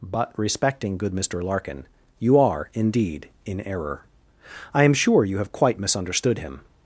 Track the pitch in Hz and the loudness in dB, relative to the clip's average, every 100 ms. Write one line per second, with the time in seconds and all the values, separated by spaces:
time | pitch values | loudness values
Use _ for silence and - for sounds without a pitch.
0 | 92 113 120 - 107 - 139 135 104 92 | -6 -4 -4 -2 -2 0 0 0 -6 -4
1 | 101 92 92 87 90 95 - 69 - _ | -4 -2 -4 -4 -2 -2 -4 -12 -16 _
2 | _ _ 113 139 127 76 - 113 110 117 | _ _ 4 6 4 0 -6 -2 0 2
3 | 98 73 - _ - 95 98 92 76 69 | 0 -4 -14 _ -8 -8 -6 -6 -6 -8
4 | _ _ _ _ - - - 139 147 139 | _ _ _ _ -20 -20 -4 4 4 6
5 | - 214 101 98 101 - 135 110 98 104 | 4 4 4 -2 -4 2 2 2 -4 -4
6 | 90 - 127 101 76 65 - _ | -2 0 0 0 -6 -14 -20 _